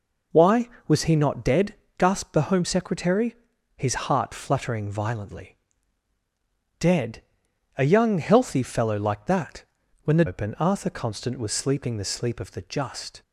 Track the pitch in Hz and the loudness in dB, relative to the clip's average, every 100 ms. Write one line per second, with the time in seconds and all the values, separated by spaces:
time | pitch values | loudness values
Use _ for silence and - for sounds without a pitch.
0 | _ _ _ 156 175 233 233 - - 156 | _ _ _ 6 6 4 0 -12 0 2
1 | - 156 143 123 131 127 214 - _ - | 4 2 2 0 0 0 0 -6 _ 0
2 | 185 196 - 156 - 190 170 180 - 190 | 0 0 -2 -2 0 0 0 -4 -4 -4
3 | 175 190 233 _ _ _ _ _ 131 - | -2 -2 -2 _ _ _ _ _ -4 -4
4 | - 139 104 - - 139 - 110 101 101 | 0 0 -2 -10 -2 -2 -2 -6 -6 -4
5 | 104 113 95 90 - _ _ _ _ _ | -4 -6 -10 -14 -18 _ _ _ _ _
6 | _ _ _ _ _ _ _ _ 165 180 | _ _ _ _ _ _ _ _ 2 2
7 | 113 - _ _ _ _ _ - 135 208 | -2 -10 _ _ _ _ _ -2 4 4
8 | 233 190 - 220 254 - 120 - 110 104 | 4 0 4 4 4 -2 -2 -2 -2 0
9 | 104 104 - 185 143 - _ _ _ _ | -2 -2 -2 -2 -2 -14 _ _ _ _
10 | - 160 170 - 104 - 165 196 180 - | 0 2 2 0 -6 -2 -2 0 -4 -4
11 | 120 101 127 131 107 - 139 139 131 113 | -6 -4 -6 -6 -6 -4 -2 -2 -4 -6
12 | 95 - 120 117 - - - 147 127 - | -6 -4 -4 -6 -10 -12 -8 -6 -6 -10
13 | - - _ | -14 -18 _